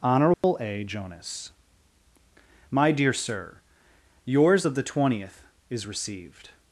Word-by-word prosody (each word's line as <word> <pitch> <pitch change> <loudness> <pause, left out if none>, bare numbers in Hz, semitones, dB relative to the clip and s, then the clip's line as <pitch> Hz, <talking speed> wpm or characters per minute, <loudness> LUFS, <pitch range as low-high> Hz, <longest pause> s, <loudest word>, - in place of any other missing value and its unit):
Honorable 160 +8 +4
A. 105 -3 -6
Jonas." 100 -4 -9 1.2
My 145 +4 +5
Dear 140 -3 +3
Sir:" - - -6 0.6
Yours 160 +8 +5
of 160 -4 0
the 135 -1 -2
twentieth 120 -10 -2 0.2
is 115 -4 -6
received. 95 -1 -9
125 Hz, 105 wpm, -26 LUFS, 100-145 Hz, 1.2 s, My